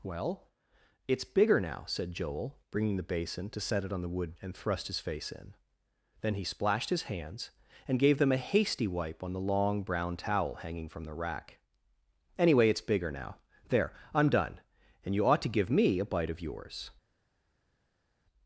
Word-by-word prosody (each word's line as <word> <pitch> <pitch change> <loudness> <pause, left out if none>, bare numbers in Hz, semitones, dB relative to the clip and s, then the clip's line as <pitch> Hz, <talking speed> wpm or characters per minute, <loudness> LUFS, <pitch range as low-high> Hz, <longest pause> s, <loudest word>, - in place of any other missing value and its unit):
"Well, - - -5 0.6
it's 130 -1 +1
bigger 210 - +5
now," 80 -7 -6
said 90 - -3
Joel, 85 - -5
bringing 105 -1 0
the 95 - -6
basin 85 +3 -4
to - - -7
set 100 -1 -1
it 100 - -5
on 95 - -3
the 90 - -5
wood 85 -2 -4
and 95 -1 -8
thrust - - -3
his - - -2
face - - -6
in. - - -14 0.7
Then 110 -1 -1
he 100 -1 -5
splashed 105 +5 0
his 180 -2 +1
hands, 85 -7 -7 0.4
and 130 -2 +1
gave 140 0 +7
them 140 -3 +5
a 130 -1 +1
hasty 200 - +2
wipe 85 -2 -5
on 90 - -5
the 95 - -4
long 100 +1 +1
brown 85 -1 -2
towel 100 0 -1
hanging 80 -1 -8
from 80 0 -10
the 75 - -10
rack. 85 +1 -7 0.8
"Anyway, 150 -10 +8
it's 110 - +2
bigger 95 -7 0
now. 70 -3 -9 0.3
There, - - +2 0.2
I'm 150 -1 +6
done, - - +1 0.5
and 100 +2 -1
you 105 - +3
ought - - +6
to - - -3
give - - +2
me - - +5
a - - 0
bite 85 -1 -1
of 80 +1 -7
yours." 80 - -8
95 Hz, 185 wpm, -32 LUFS, 85-110 Hz, 0.8 s, Anyway